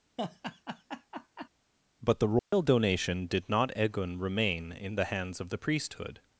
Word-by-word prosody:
But - - +3
the 110 - +3
royal 120 - +2
donation 95 - +3
did 95 0 -1
not 125 +6 +2
egun 100 -5 -1
remain 95 -3 0
in 95 +4 -9
the 100 -2 +2
hands 90 -1 -4
of 90 -2 -9
the - - -4
priesthood. 155 -2 -3
95 Hz, 130 wpm, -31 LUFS, 90-110 Hz, -, But